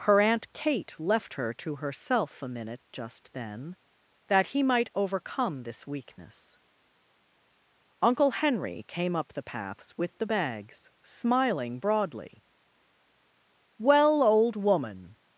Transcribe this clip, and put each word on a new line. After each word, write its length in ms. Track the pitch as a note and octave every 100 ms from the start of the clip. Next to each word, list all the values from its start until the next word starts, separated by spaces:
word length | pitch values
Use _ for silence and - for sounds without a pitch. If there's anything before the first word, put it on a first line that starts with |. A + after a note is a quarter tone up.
Her 180 | - G3+
Aunt 320 | G#3 A3+ -
Kate 460 | - D#4 B3 - -
left 360 | D#3+ A3 -
her 180 | - A#2
to 220 | A#2 E3
herself 680 | C#3+ D3 C3+ - A3+ D3+ -
a 60 | B2+
minute 340 | A#2+ A2 A#2+ _
just 420 | - A2+ - -
then 420 | C3 A2+ G#2+ D3+ F#3 _ _ _ _ _
that 200 | F#3+ F#3+
he 160 | C#4
might 260 | C4+ A#3+ A#3
overcome 680 | - G3 F#3 - - A#3 C#3
this 240 | A#2 A2+
weakness. 720 | - C#3+ - - F2+ - - - _ _ _ _ _ _ _ _ _ _ _ _ _ _
Uncle 300 | G#3+ B3 C#4+
Henry 520 | - D4+ A3+ G#2+ F2+ -
came 280 | - F3+
up 180 | E3+ -
the 100 | -
paths 520 | - A#2+ G2 G2 - -
with 180 | F3 _
the 80 |
bags, 640 | G#3+ G#3+ D3+ A2 G#2 - - _
smiling 760 | - - A#3 B3 C4 D#3+ A#2+ B2
broadly. 680 | G3+ G#3+ F#3+ A2+ D#2 - _ _ _ _ _ _ _ _ _ _ _ _ _ _
"Well, 460 | A#3 C#4+ D4+ D4+
old 320 | A3 G#3+ A#3
woman!" 600 | G#3+ G3+ F3+ A#2 F#2+ F2+ G#2 _